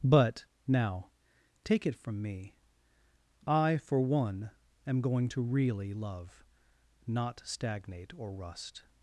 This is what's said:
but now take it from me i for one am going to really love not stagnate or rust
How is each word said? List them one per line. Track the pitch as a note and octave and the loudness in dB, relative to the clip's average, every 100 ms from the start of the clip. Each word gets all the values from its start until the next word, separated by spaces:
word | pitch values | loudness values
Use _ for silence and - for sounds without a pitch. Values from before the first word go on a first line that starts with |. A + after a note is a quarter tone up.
but | C3 D3+ A#2 - - _ - | 8 6 6 0 -18 _ 0
now | C3 A2 F#2 - _ _ _ _ _ | 2 2 -4 -10 _ _ _ _ _
take | - G#3+ | 0 0
it | E3+ | 0
from | A#2+ - G#2 | -4 -8 -6
me | G#2 F#2+ F#2+ _ _ _ _ _ _ _ _ _ | -6 -8 -12 _ _ _ _ _ _ _ _ _
i | - D#3 D#3 D#3+ | 0 2 4 0
for | - C3+ | 2 2
one | C3 D3 A2+ F#2+ G#2+ _ _ _ - | 4 2 2 -2 -8 _ _ _ -2
am | C3 | 0
going | B2 B2+ B2 | 2 2 0
to | B2+ | 0
really | A#2+ C3+ B2+ G2+ G2 | 0 2 2 0 -6
love | G2+ G#2+ F2+ F2 - _ _ _ _ _ _ - | -6 -6 -8 -12 -18 _ _ _ _ _ _ -4
not | A#2 A#2+ - | -2 -2 -6
stagnate | - - A#2 G#2+ G2 F2+ F#2 F3 | -12 -6 -4 -4 -8 -12 -12 -12
or | G#2+ | -10
rust | G2 F2 F2+ - - _ _ | -8 -10 -12 -16 -18 _ _